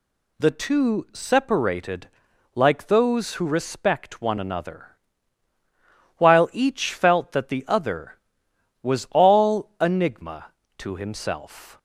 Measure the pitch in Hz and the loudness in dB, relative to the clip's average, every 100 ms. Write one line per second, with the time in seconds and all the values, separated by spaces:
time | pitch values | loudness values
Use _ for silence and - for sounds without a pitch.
0 | _ _ _ _ 151 151 - 285 254 214 | _ _ _ _ -2 -2 -4 0 0 -2
1 | - - - 254 269 190 110 87 92 92 | -8 -16 0 0 2 -2 0 -4 -8 -12
2 | - _ _ _ _ - 135 147 - 214 | -12 _ _ _ _ 2 2 2 0 2
3 | 240 240 202 - 170 160 - - 202 160 | 2 -2 -6 -6 -4 -4 -6 -4 -2 -2
4 | - - 113 104 95 90 80 78 - _ | -8 -6 -4 -4 -4 -8 -8 -18 -20 _
5 | _ _ _ _ _ _ _ _ _ _ | _ _ _ _ _ _ _ _ _ _
6 | _ _ 165 165 170 208 262 - - - | _ _ 6 6 4 0 -2 -2 -10 0
7 | 180 175 135 139 127 131 - 214 143 82 | 2 2 0 -6 -4 -8 -2 -2 -2 -8
8 | 71 - _ _ _ _ _ _ 123 131 | -12 -20 _ _ _ _ _ _ -4 -4
9 | - 147 185 208 214 214 - _ 170 185 | -2 4 6 6 2 -2 -8 _ 0 0
10 | 170 110 82 78 - _ _ - 101 92 | -2 -4 -14 -14 -18 _ _ -12 -10 -8
11 | 101 107 - 78 - - - - | -8 -8 -6 -8 -10 -20 -20 -20